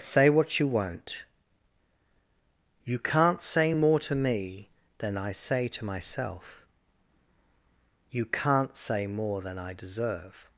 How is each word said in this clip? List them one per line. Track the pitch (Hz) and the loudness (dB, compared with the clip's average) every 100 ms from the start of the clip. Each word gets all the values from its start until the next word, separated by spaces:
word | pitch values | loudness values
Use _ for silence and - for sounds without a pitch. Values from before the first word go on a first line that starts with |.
Say | - 143 139 | 2 6 8
what | 151 151 - | 6 2 0
you | |
won't. | 143 117 95 85 - - - _ _ _ _ _ _ _ _ _ _ _ _ _ _ _ | 2 2 -2 -8 -12 -14 -16 _ _ _ _ _ _ _ _ _ _ _ _ _ _ _
You | - 120 | -6 -4
can't | - 156 170 175 | 0 4 4 2
say | - 165 160 | 0 2 2
more | 156 151 156 | 4 4 4
to | - | 0
me | 139 135 110 95 95 101 _ _ _ | 0 0 0 -4 -10 -18 _ _ _
than | 107 101 | -4 -4
I | 101 | -4
say | 98 - 127 123 | -4 -2 0 -2
to | - | -4
myself. | 107 95 - - 120 90 - - _ _ _ _ _ _ _ _ _ _ _ _ _ _ _ | -6 -4 -4 -4 -6 -8 -16 -20 _ _ _ _ _ _ _ _ _ _ _ _ _ _ _
You | 123 | -4
can't | 113 - 143 135 131 - | -2 -2 2 2 2 -4
say | - 107 101 | -4 -2 -2
more | 104 107 98 | -4 -2 -4
than | 92 92 | -6 -8
I | 90 | -8
deserve. | 92 92 98 117 90 92 - - | -10 -10 -4 -4 -4 -10 -20 -20